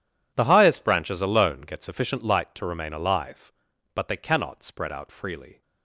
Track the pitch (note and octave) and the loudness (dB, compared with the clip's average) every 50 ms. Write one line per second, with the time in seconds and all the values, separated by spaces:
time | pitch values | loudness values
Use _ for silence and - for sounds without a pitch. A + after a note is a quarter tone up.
0 | _ _ _ _ _ _ _ - A#2+ B2+ F3 G#3 G#3 E3+ - - _ - G2 E2+ | _ _ _ _ _ _ _ -2 4 6 6 8 8 6 4 2 _ 2 2 2
1 | - - G2 F2 F#2+ F#2+ G#2+ A2+ G2+ E2+ C#2 C2 D#2 - F2 - - - - - | 0 -4 -4 -4 -2 2 4 4 4 2 0 -6 -12 -14 -12 -12 -10 -12 -4 -4
2 | B2+ - - B2 A2+ G#2+ G2+ F#2 D#2+ _ _ - G2+ F2 F2 E2 D#2 D#2 D#2 D#2 | -4 -4 -4 -4 0 0 0 0 0 _ _ -8 -6 -6 -6 -6 -8 -8 -8 -4
3 | E2+ F#2+ G2 E2+ C#2+ - - - - _ _ _ _ _ _ _ _ _ _ G2 | 0 0 0 0 -2 -6 -16 -20 -20 _ _ _ _ _ _ _ _ _ _ -8
4 | F#2+ - G#2 - - - D#3+ C#3+ F#2 C#2 - _ - - _ - E2+ D2+ D2 C#2 | -4 -4 -8 -8 -2 -2 -2 -2 -2 -6 -10 _ -14 -14 _ -8 -8 -6 -6 -10
5 | C#2+ _ - - - F#2+ E2+ C#2+ C2 C#2+ - _ _ _ _ _ | -12 _ -16 -12 -10 -10 -10 -10 -12 -20 -20 _ _ _ _ _